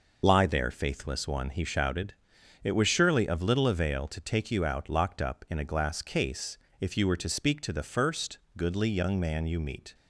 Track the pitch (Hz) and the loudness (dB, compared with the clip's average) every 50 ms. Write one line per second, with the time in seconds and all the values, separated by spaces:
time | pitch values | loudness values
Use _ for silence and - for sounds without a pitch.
0 | _ _ _ _ - 98 95 95 95 82 80 69 62 62 - - 80 71 69 - | _ _ _ _ 6 8 8 8 6 4 2 0 0 -2 -4 -2 -2 -2 -2 -4
1 | - 73 67 64 - - 71 67 65 67 - 87 80 - - - 69 67 67 87 | -6 -6 -4 -4 -4 -4 -4 -4 -4 -4 -4 -4 -4 -2 -2 -2 -2 0 -2 -4
2 | 98 104 - _ _ _ _ - - - - _ - 107 - 110 107 101 - - | -6 -8 -12 _ _ _ _ -20 -20 -20 -20 _ -4 0 2 2 2 2 4 4
3 | 175 175 160 127 101 - 85 80 90 98 123 139 135 127 101 82 85 76 69 67 | 4 4 6 4 2 2 0 0 2 2 2 4 4 2 2 2 0 0 0 -2
4 | 69 - - - - - - 110 110 - 120 98 82 76 65 71 - - 78 80 | -4 -6 -10 -12 -6 -2 -2 -2 0 0 -2 0 0 0 -2 -4 -4 -2 0 0
5 | 87 - - - 71 64 67 _ - _ 85 78 73 71 80 78 76 76 - - | 0 0 -2 -4 -4 -4 -4 _ -8 _ -4 -4 -4 -2 -2 -2 0 -2 -4 -6
6 | - - - 175 104 67 - - - - - _ _ _ _ _ 95 92 - 107 | -10 -4 -2 -2 -2 -2 -4 -8 -10 -12 -12 _ _ _ _ _ -6 -4 0 2
7 | 101 92 90 - - 90 - - - 147 147 151 - - 82 80 73 - - 120 | 2 2 2 0 -2 -6 -6 0 0 0 0 0 -4 -6 -4 -6 -6 -4 -2 0
8 | 131 156 160 - - - - - _ _ _ - 82 87 90 101 107 113 104 90 | 0 0 -2 -4 -8 -8 -10 -16 _ _ _ -2 -2 -2 0 0 0 0 0 0
9 | 87 92 98 95 87 80 78 78 82 82 85 85 78 71 - - - - - _ | 0 0 0 0 0 0 0 0 0 0 -2 -2 -2 -4 -6 -8 -12 -20 -20 _
10 | _ | _